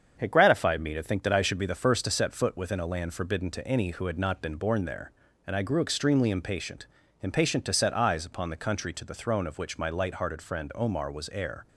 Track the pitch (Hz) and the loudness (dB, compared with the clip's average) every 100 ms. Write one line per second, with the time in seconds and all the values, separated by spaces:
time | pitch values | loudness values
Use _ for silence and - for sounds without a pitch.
0 | _ - 107 156 190 127 92 82 78 78 | _ -6 2 8 8 8 4 0 -2 -4
1 | - 101 101 98 98 95 95 87 127 120 | -2 0 4 4 4 0 -2 2 2 2
2 | - - 90 - 120 - 92 95 85 90 | 2 0 0 2 -2 0 -2 -2 -2 -2
3 | 85 - 92 98 90 - - 131 92 - | -4 -4 -2 0 -2 -4 0 0 0 -2
4 | 92 82 95 92 80 76 98 113 82 53 | -4 0 0 0 -4 -2 0 0 0 -6
5 | - _ _ _ - 95 98 151 151 - | -12 _ _ _ -4 -2 0 0 0 2
6 | 147 139 117 95 - 92 - - - _ | 4 6 4 2 -2 -6 -6 -12 -18 _
7 | _ _ 95 156 165 135 - 90 104 - | _ _ -2 0 2 0 0 2 2 2
8 | 117 82 87 - 87 80 107 101 90 - | 2 0 -4 -6 -6 -4 -4 -2 -4 -8
9 | - - - 107 82 - 85 - 82 85 | -10 -6 -2 0 -2 -4 -8 -4 -2 0
10 | 92 - 87 78 - 85 73 - 117 82 | -2 -2 -4 -4 -6 -6 -4 -2 -2 0
11 | 71 73 76 101 85 - - | -4 -6 -8 -6 -6 -6 -14